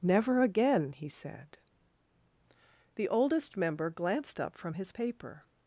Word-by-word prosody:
"Never 220 +8 +5
again!" 220 - +4
he 150 +2 -10
said. 145 - -13 1.4
The 210 - -1
Oldest 285 +2 +2
Member 165 -3 -1
glanced 180 - -3
up - - -4
from 170 -2 -7
his 190 +3 -7
paper. 235 0 -7
195 Hz, 125 wpm, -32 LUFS, 165-250 Hz, 1.4 s, Never